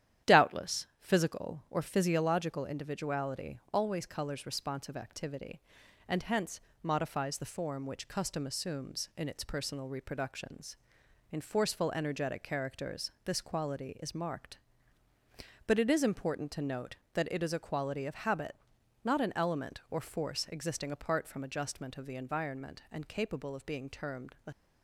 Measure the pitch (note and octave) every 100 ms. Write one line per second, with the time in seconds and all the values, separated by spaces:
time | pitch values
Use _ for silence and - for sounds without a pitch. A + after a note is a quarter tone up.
0 | _ _ - E3+ - - - - - _
1 | - F#3 D#3+ - - D#3+ - F3 - G3
2 | F3+ E3 D#3+ F3 E3 D#3+ C3+ D3 C#3+ C#3+
3 | D3+ C#3+ C#3 C3 C#3+ C3+ - G3+ G#3+ F#3
4 | - - C#3+ C#3 - - - C#3 - C#3
5 | - - D3+ C#3 - - _ - - -
6 | - F3+ - A3+ E3+ - - _ E3+ D3+
7 | D#3+ D3 C#3 - C#3 - D#3+ C#3 C3+ -
8 | - G3+ F#3 E3 C#3 - F#3 C#3+ B2+ -
9 | - - D3+ - - D3 - C#3+ C3 C3+
10 | - C#3+ C3 - - - - - _ -
11 | _ - _ D#3 - G#3+ G#3+ - E3 -
12 | D3+ C#3+ C#3 - - C#3+ C3 - C3+ -
13 | - _ - C#3 - E3 D3+ C#3 C3+ -
14 | C#3+ D#3+ E3+ C3 - - _ _ _ _
15 | _ _ _ - - - - A3 A#3 D#4
16 | C4 F#3+ E3+ C#3+ D3 - C#3+ B2+ B2 -
17 | _ - E3 F3 E3 E3 - C#3+ C#3 C#3+
18 | C3+ - A3 F3+ D3+ - _ _ _ _
19 | A3+ D4 A3 - E3+ D#3 B2+ - - D#3+
20 | - - D3 C#3 - D#3 E3 - C#3+ D3
21 | - D#3+ - C#3+ C3+ D3 C#3+ - C3+ C#3
22 | C#3 C3 B2+ D3+ D#3 C3+ C3+ - - D#3+
23 | D3+ - A3 D3 C#3+ C#3 - C#3+ C3+ -
24 | D3 C3 B2+ - - - _ _